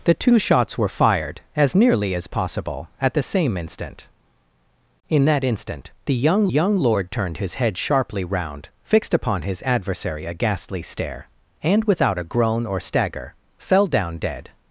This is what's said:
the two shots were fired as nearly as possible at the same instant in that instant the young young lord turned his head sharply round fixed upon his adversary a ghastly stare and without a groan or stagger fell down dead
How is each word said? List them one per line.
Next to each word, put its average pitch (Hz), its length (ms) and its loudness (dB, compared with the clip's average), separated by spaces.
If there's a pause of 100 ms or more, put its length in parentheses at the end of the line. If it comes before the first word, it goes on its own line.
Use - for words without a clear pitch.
the 170 120 4
two 240 240 4
shots 127 400 0
were 107 100 2
fired 87 520 0 (140)
as 147 200 2
nearly 117 400 4
as 87 100 -2
possible 85 640 -4 (100)
at 135 140 0
the 147 80 0
same 143 340 0
instant 82 520 -8 (1000)
in 143 160 4
that 139 180 2
instant 98 480 -4 (140)
the 139 100 0
young 170 320 2
young 180 320 2
lord 110 340 0
turned 90 240 -4
his 98 200 -4
head 113 200 -2
sharply 123 480 -2
round 82 460 -4 (120)
fixed - 300 2
upon 101 300 0
his 92 220 -4
adversary 90 600 -2
a 87 80 -6
ghastly 95 500 -2
stare 69 460 -6 (340)
and 208 220 2
without 131 340 2
a 87 60 -4
groan 117 400 0
or 98 160 -2
stagger 90 540 -2 (240)
fell 196 280 2
down 95 300 -2
dead 73 340 -6 (220)